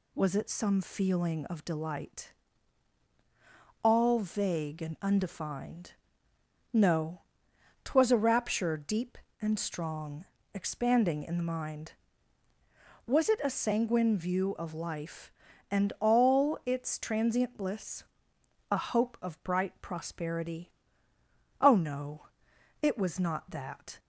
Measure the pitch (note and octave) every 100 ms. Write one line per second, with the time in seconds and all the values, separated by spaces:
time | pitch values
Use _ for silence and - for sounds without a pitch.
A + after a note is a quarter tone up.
0 | _ - F#3+ G3 - - G#3 G3 - -
1 | F#3+ F3+ E3+ D#3+ C#3 D#3 - D3+ D#3+ D3
2 | - - - _ _ _ _ _ _ _
3 | _ _ _ _ _ - - _ A3+ A3+
4 | A#3+ A#3+ F#3+ G3+ G3+ E3 D3 D#3+ D#3+ E3
5 | G3 G3 F3+ - D3+ C#3 - E3 F3+ -
6 | _ _ _ _ _ _ _ A3+ G3 D#3+
7 | D#3+ F3+ _ _ _ _ _ _ - C4
8 | A#3+ A#3 A3+ A#3 A#3+ - F3 D#3 C#3+ G#3+
9 | B3 - _ _ G#3+ G#3+ - - D#3+ D#3
10 | D3+ D3 - _ _ F#3+ - - A#3+ B3
11 | F#3 D3+ - F3 E3 E3 D#3 D3+ D#3+ -
12 | _ _ _ _ _ _ _ _ - -
13 | - C#4+ D#4+ G#4+ C#4 - - G#3 A3 A#3
14 | A#3 G3+ E3+ F#3 F#3+ - E3 D#3+ E3+ D#3
15 | D3+ - - _ - - _ G3+ G3+ -
16 | G#3+ A3+ B3+ C4+ C#4+ - - B3+ - -
17 | - A3 A#3 A#3+ B3 - F#3 G#3+ - -
18 | - _ _ _ _ _ _ F#3+ - A#3
19 | A#3+ - F3+ - - F3+ F#3+ _ - E3+
20 | - - E3 E3 E3 E3 F3 _ _ _
21 | _ _ _ _ _ _ - G#3+ D#3 C#3+
22 | C#3+ D3+ - _ _ _ _ _ D4+ -
23 | F#3 E3+ F3+ D#3 - E3 C3 C#3 - -